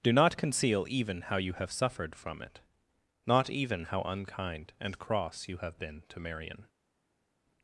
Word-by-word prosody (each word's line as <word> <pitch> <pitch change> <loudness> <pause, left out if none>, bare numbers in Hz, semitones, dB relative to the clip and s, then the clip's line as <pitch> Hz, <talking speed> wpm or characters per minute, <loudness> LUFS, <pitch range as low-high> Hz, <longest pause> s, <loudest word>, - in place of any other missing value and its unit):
Do 120 - +7
not 150 +8 +8
conceal 125 -7 +3
even 110 -9 -1
how 100 - -1
you 95 -1 0
have 95 +1 -4
suffered 125 -11 -1
from - - -9
it, - - -13 0.6
not 130 +2 +6
even 115 -11 -1
how 95 +3 -1
unkind 95 -4 -5
and - - -4
cross - - -2
you 90 - -6
have 85 -2 -7
been 75 +1 -9
to - - -13
Marion. 80 -1 -8
95 Hz, 165 wpm, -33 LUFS, 85-125 Hz, 0.6 s, not